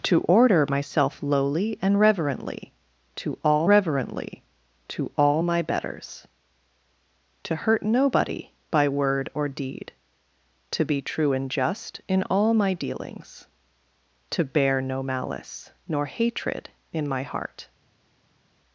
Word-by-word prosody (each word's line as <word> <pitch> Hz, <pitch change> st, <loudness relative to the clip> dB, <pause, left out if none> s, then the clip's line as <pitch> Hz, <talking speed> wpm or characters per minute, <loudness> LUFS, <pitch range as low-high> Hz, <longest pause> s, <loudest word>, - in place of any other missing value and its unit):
To 170 Hz, -, +4 dB
order 190 Hz, -, +6 dB
myself 140 Hz, 0 st, 0 dB
lowly 145 Hz, +9 st, 0 dB
and 200 Hz, +1 st, +3 dB
reverently 185 Hz, -10 st, +1 dB, 0.4 s
to -, -, -5 dB
all 150 Hz, +3 st, +4 dB
reverently 175 Hz, -10 st, +2 dB, 0.5 s
to -, -, -4 dB
all 145 Hz, +3 st, +4 dB
my 170 Hz, 0 st, +1 dB
betters. 165 Hz, -, -5 dB, 1.2 s
To 165 Hz, -, -2 dB
hurt 220 Hz, +5 st, +1 dB
nobody 250 Hz, +5 st, +1 dB, 0.2 s
by 145 Hz, -3 st, +4 dB
word 135 Hz, -1 st, 0 dB
or 150 Hz, -1 st, -1 dB
deed. 135 Hz, -1 st, -8 dB, 0.8 s
To -, -, +1 dB
be 145 Hz, -3 st, -1 dB
true 145 Hz, 0 st, 0 dB
and 130 Hz, 0 st, -3 dB
just 140 Hz, -, -3 dB
in 190 Hz, -1 st, +2 dB
all 210 Hz, +4 st, +4 dB
my 200 Hz, -4 st, +3 dB
dealings. 175 Hz, -, -9 dB, 0.8 s
To 170 Hz, -, +1 dB
bear 135 Hz, -1 st, +2 dB
no 130 Hz, 0 st, -4 dB
malice 130 Hz, -1 st, -6 dB, 0.2 s
nor 145 Hz, -2 st, 0 dB
hatred 230 Hz, +9 st, -3 dB, 0.2 s
in 155 Hz, -3 st, -2 dB
my 135 Hz, -1 st, -2 dB
heart. -, -, -8 dB
150 Hz, 120 wpm, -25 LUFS, 140-195 Hz, 1.2 s, order